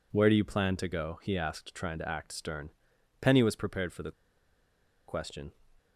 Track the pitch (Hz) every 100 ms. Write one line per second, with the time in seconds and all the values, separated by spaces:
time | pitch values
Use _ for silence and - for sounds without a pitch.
0 | _ 104 107 107 101 107 95 92 92 85
1 | 78 85 - 95 78 - - - 90 80
2 | 78 78 - - - 76 76 _ _ _
3 | _ _ 131 131 110 - 101 95 87 -
4 | 80 _ _ _ _ _ _ _ _ _
5 | - 82 76 - 71 _ _ _ _